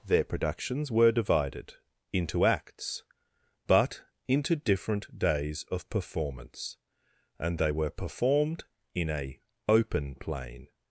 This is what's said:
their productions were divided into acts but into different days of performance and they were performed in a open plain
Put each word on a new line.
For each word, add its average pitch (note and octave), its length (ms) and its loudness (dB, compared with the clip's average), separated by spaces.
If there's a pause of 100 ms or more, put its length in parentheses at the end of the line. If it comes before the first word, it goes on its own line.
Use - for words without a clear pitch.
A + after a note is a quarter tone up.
their F2+ 180 4
productions B2 680 -4
were A#2 200 6
divided E2+ 640 0 (360)
into F2+ 340 0
acts - 580 -2 (640)
but G#2 340 4 (260)
into C#3+ 280 2
different G#2 640 -2
days D2+ 540 0
of - 180 -4
performance C#2 880 -6 (640)
and E2+ 180 -2
they D#2 140 0
were D#2 180 -2
performed D3 760 -2 (280)
in F2 160 -2
a C#2 300 -6 (280)
open D#2 480 2
plain C2 520 -8 (240)